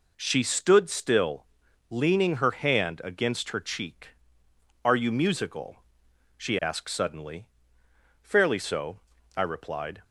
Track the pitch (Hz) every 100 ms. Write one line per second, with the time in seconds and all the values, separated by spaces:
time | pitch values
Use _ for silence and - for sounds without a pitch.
0 | _ - - 135 120 - - 202 175 -
1 | - 113 85 71 _ _ _ _ _ 117
2 | 151 190 185 143 127 - 147 123 87 82
3 | 92 90 117 120 - 107 - - 87 _
4 | - _ _ _ _ _ _ _ 120 123
5 | 117 117 180 170 104 - 62 - _ _
6 | _ _ _ _ - 98 80 - - -
7 | 87 78 76 82 113 _ _ _ _ _
8 | _ _ _ 202 180 104 - 80 73 98
9 | _ _ _ - 92 78 - 73 76 73
10 | _